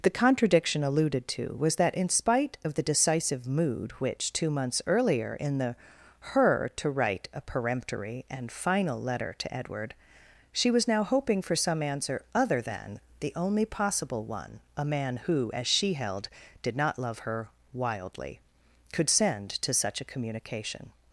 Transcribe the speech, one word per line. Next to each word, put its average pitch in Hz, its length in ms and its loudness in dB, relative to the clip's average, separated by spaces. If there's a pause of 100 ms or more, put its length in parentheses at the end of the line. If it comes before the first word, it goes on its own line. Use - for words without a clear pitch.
The 190 60 6
contradiction 185 720 4
alluded 139 460 2
to - 280 -6
was 156 180 2
that 175 180 4
in 180 140 -2
spite 262 560 2
of 151 100 -2
the 156 80 0
decisive 147 640 2
mood 127 460 0
which - 400 -4
two 160 180 0
months 131 360 -2
earlier 170 500 2
in 139 220 -2
the 123 160 0 (460)
her 220 560 4
to 151 140 0
write 117 420 0
a 143 80 -8
peremptory 120 920 -4
and 127 220 -8
final 180 480 0
letter 123 380 -4
to - 140 -8
Edward, 110 420 -8 (580)
she - 180 2
was 233 180 4
now 214 140 4
hoping 220 400 2
for 165 140 0
some 160 260 0
answer 143 420 -4 (100)
other 208 260 4
than 101 400 -8 (200)
the 147 140 -4
only 202 300 2
possible 156 600 -2
one 107 360 -8 (160)
a 147 80 0
man 139 400 0
who, 131 280 2
as 120 140 -4
she 196 280 2
held, 101 340 -4 (340)
did 120 140 -2
not 147 220 0
love 120 220 -4
her 113 280 -4 (240)
wildly, 101 680 -6 (520)
could - 180 0
send 110 400 2
to - 240 -4
such - 260 -2
a 131 40 -10
communication. 113 880 -8 (200)